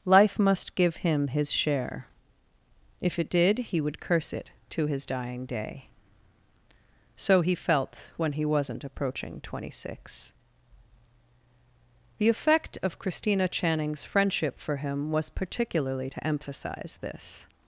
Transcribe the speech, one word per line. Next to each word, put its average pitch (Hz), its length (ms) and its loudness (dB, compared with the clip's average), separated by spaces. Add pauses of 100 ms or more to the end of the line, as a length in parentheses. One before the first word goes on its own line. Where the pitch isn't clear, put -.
Life 196 340 8
must 196 360 2
give 175 220 2
him 147 300 2
his 143 240 0
share. 135 560 -2 (920)
If - 180 -2
it 170 100 -2
did 185 300 4
he 208 200 -2
would 151 200 -2
curse - 340 0
it - 180 -8 (200)
to 151 160 0
his 139 180 -2
dying 123 400 -6
day. 123 440 -6 (1300)
So 190 260 4
he 170 120 2
felt - 640 -2
when 160 160 0
he 151 120 -2
wasn't 147 380 0
approaching - 600 -6
twenty - 260 -8
six. - 640 -10 (1900)
The 208 120 4
effect - 520 2
of - 160 -2
Christina 196 500 0
Channing's 156 560 0
friendship 196 560 0
for 147 180 -2
him 143 340 -4
was 156 180 0
particularly 135 800 -2
to - 160 -8
emphasize - 760 -4
this. - 460 -10 (200)